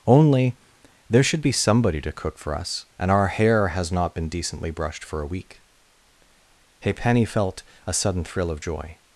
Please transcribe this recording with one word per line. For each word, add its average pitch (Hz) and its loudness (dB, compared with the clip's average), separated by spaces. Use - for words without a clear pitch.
Only, 131 6
there 120 6
should 156 -2
be 143 2
somebody 107 2
to 76 -6
cook - -6
for 76 -6
us, - -8
and 92 0
our 98 4
hair 110 2
has 85 -4
not 87 -2
been 82 -4
decently 82 -6
brushed 78 -8
for 80 -6
a 73 -6
week." 90 -10
Ha'penny 117 2
felt 98 -2
a 107 -4
sudden 90 -2
thrill 87 -4
of 76 -6
joy. 78 -10